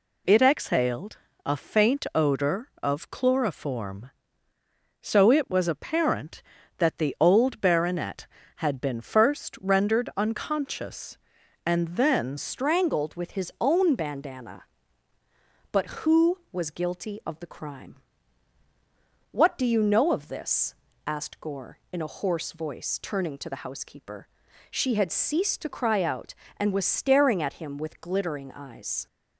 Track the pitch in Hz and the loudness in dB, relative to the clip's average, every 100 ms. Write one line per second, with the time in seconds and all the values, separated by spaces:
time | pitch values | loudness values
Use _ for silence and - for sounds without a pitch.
0 | _ _ - 220 262 294 - 156 123 123 | _ _ 2 6 6 2 0 0 0 -2
1 | 202 - _ _ - 143 - 220 214 277 | -8 -16 _ _ -4 -4 0 2 4 2
2 | - 160 147 139 143 196 269 _ 139 143 | 0 2 2 2 0 -2 -8 _ -4 -4
3 | - - 254 262 233 - 147 123 101 98 | -6 0 2 2 -2 -4 -4 -4 -4 -8
4 | 123 _ _ _ _ _ _ _ _ _ | -12 _ _ _ _ _ _ _ _ _
5 | - 214 196 294 - 185 170 156 - 330 | 2 6 8 6 2 0 0 -4 -2 0
6 | 311 110 143 - _ - _ _ 165 - | 0 0 -6 -14 _ -20 _ _ 0 2
7 | 147 - 170 202 254 - 180 170 170 180 | -4 4 6 6 4 2 2 2 2 -2
8 | 101 - - - - - 156 135 139 120 | -4 -8 -16 -20 -20 -2 -2 0 -2 -4
9 | - 214 240 294 - - 190 190 202 226 | 2 4 4 2 -10 -8 0 2 2 0
10 | 240 - 214 220 - 302 277 - - - | -2 -2 -2 -4 -4 -4 -4 -6 -8 -10
11 | - - _ _ _ _ - 170 170 175 | -16 -18 _ _ _ _ 0 0 0 0
12 | 285 226 123 139 - - 269 339 359 160 | 2 2 0 -6 -10 -4 0 2 2 0
13 | 156 - 180 - 180 _ 254 349 370 240 | -4 -6 -6 -4 -6 _ 2 4 2 2
14 | 151 139 139 131 110 98 - _ _ _ | -2 -6 -10 -12 -14 -16 -20 _ _ _
15 | _ _ _ _ _ _ _ 196 - - | _ _ _ _ _ _ _ -2 0 -2
16 | 311 320 330 370 _ 180 156 - 175 180 | 4 6 4 2 _ -6 -6 -2 -4 -4
17 | 214 208 - 151 170 - 151 139 87 139 | -8 -6 -8 -10 -14 -10 -10 -10 -16 -20
18 | _ _ _ _ _ _ _ _ _ _ | _ _ _ _ _ _ _ _ _ _
19 | _ _ _ 196 339 - 247 226 208 202 | _ _ _ 2 2 4 2 4 4 4
20 | 302 190 147 - - - - _ _ _ | 4 0 -4 -10 -4 -4 -4 _ _ _
21 | - 151 - - 160 139 113 - _ 175 | -6 -4 -6 -10 -8 -8 -10 -16 _ -6
22 | 156 - 196 165 - 160 160 120 - - | -6 -4 -2 -2 -4 -6 -8 -6 -8 -8
23 | - 196 175 139 156 135 131 135 - 143 | -4 -4 -2 -6 -10 -8 -10 -10 -12 -14
24 | - 104 - _ _ - - - 262 214 | -12 -12 -14 _ _ -20 -12 -4 0 0
25 | 180 - - 311 403 - - - 233 214 | 0 -2 -2 -2 -2 -4 -8 -2 0 2
26 | 165 131 - - - _ 208 196 - - | 0 -2 -8 -20 -20 _ 0 0 -2 -2
27 | - 277 285 190 147 - 151 143 151 - | 4 6 6 2 -2 -4 -8 -6 -8 -8
28 | 175 190 180 147 135 - 139 120 - - | -4 -2 -2 -6 -8 -12 -14 -12 -8 -8
29 | - _ _ | -10 _ _